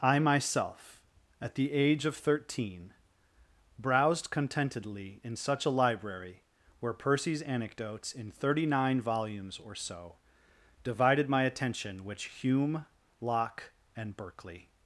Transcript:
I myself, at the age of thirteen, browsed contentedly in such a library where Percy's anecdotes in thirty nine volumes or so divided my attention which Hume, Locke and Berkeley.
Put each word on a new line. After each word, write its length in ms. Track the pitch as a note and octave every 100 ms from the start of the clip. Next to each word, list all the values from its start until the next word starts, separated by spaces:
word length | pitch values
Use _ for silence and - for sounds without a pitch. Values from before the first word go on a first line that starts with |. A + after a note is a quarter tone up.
I 140 | C3 C#3+
myself, 800 | D#3 C#3+ - C3+ F2+ - - - _ _ _ _
at 140 | A#2+
the 180 | - C#3
age 360 | C#3+ C#3+ D3+ D3+
of 100 | B2
thirteen, 760 | - D3 - - G#2+ F2+ E2 - _ _ _ _ _ _ _ -
browsed 540 | C3 C3 D3+ E3 -
contentedly 880 | D3+ C#3 - C#3 A#2+ G#2+ G2+ F#2+ G2+
in 120 | A#2
such 280 | A#2 - C#3
a 60 | D3+
library 720 | C3 B2 A2 G#2 F#2 F2+ F#2 _ _ _ _
where 120 | A#2
Percy's 520 | - C3+ C#3 E3+ D3+
anecdotes 680 | D3+ B2+ A2 - A2 G#2+ -
in 200 | C3 A2
thirty 340 | - C#3 D3
nine 340 | D#3+ C#3 C3 C3
volumes 600 | A2+ A2+ G#2+ G#2 F#2+ -
or 120 | G#2+
so 400 | G#2 - F2+ F2 - _ _ _ _ _ _
divided 460 | C3 A2+ B2+ C#3 C#3
my 140 | C3+
attention 600 | C3 - B2+ A2+ G#2 F#2+
which 220 | F#2+ G2+ - -
Hume, 460 | C3 C3 C#3+ D#3+ D3+ _ _ _
Locke 540 | A#2 A#2 A2+ - - _ _
and 220 | - G#2+ G2
Berkeley. 540 | F#2 - F#2 F2 - _